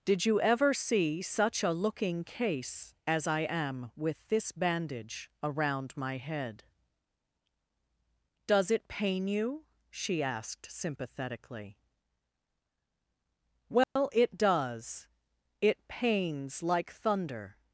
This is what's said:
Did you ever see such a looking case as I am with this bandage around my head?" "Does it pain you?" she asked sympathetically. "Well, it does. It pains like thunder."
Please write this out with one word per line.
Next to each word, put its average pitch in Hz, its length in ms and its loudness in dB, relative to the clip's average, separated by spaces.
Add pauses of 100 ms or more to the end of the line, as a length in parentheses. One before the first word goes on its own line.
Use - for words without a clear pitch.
Did 196 220 2
you 220 160 4
ever 240 320 6
see 175 480 0
such - 400 0
a 180 100 2
looking 175 520 -2
case - 720 -6 (100)
as 160 220 0
I 156 140 2
am 135 540 -4
with 151 340 -4
this 220 220 0
bandage 165 800 -4 (140)
around 143 520 -2
my 131 220 -4
head?" 131 460 -6 (1800)
"Does 202 240 4
it - 160 0
pain 190 400 -2
you?" 226 400 -2 (240)
she 165 320 -4
asked 120 480 -6
sympathetically. 123 1040 -8 (1900)
"Well, 269 460 2
it 226 240 4
does. 139 720 0 (500)
It - 260 2
pains 170 760 -2
like 175 280 0
thunder." 139 680 -2 (160)